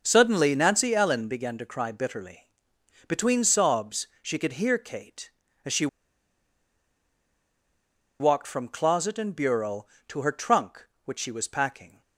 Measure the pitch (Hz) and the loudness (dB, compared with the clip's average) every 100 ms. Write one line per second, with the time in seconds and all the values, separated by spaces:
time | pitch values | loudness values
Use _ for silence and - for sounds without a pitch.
0 | - 220 233 202 147 139 170 208 247 214 | 6 6 6 4 2 4 4 4 0 2
1 | 196 123 110 127 123 117 120 - 113 110 | 2 0 -2 -6 -6 -8 -10 -6 -6 -4
2 | 131 117 90 90 _ _ _ _ _ _ | -6 -6 -12 -18 _ _ _ _ _ _
3 | _ 160 233 247 226 - 175 113 107 - | _ -2 0 2 2 4 4 2 -2 -10
4 | - _ - 156 156 127 233 240 - 113 | -10 _ -8 -4 -4 -2 -2 -2 -4 -14
5 | 104 - - _ _ _ 135 - 147 _ | -14 -18 -20 _ _ _ -6 -2 -2 _
6 | _ _ _ _ _ _ _ _ _ _ | _ _ _ _ _ _ _ _ _ _
7 | _ _ _ _ _ _ _ _ _ _ | _ _ _ _ _ _ _ _ _ _
8 | _ _ 147 143 - 139 120 - 160 175 | _ _ 2 2 -2 -8 -8 -2 0 2
9 | 180 220 214 156 139 117 107 101 - _ | -2 -4 -8 -2 0 0 -2 -8 -12 _
10 | - 147 143 147 - 220 101 - - _ | -10 -4 -4 -4 2 2 2 -18 -20 _
11 | - 131 - 113 - 147 135 - 87 92 | -12 -8 -8 -6 -6 -4 -4 -4 -20 _
12 | _ | _